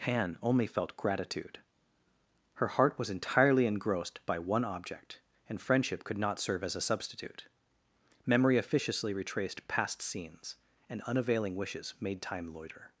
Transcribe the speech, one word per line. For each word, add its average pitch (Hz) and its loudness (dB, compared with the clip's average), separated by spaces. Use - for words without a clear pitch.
Han 107 0
only 120 4
felt - -4
gratitude; - -4
her 113 0
heart - 4
was 110 -4
entirely 131 6
engrossed 101 0
by 87 0
one 101 2
object, 90 -10
and 110 -6
friendship 131 2
could 107 -4
not 104 0
serve 92 -2
as - -4
a - -4
substitute; - -4
memory 127 6
officiously 113 -2
retraced 98 -4
past - -2
scenes, - -10
and 117 -8
unavailing 113 2
wishes - -6
made 98 -4
time 87 -6
loiter. 80 -14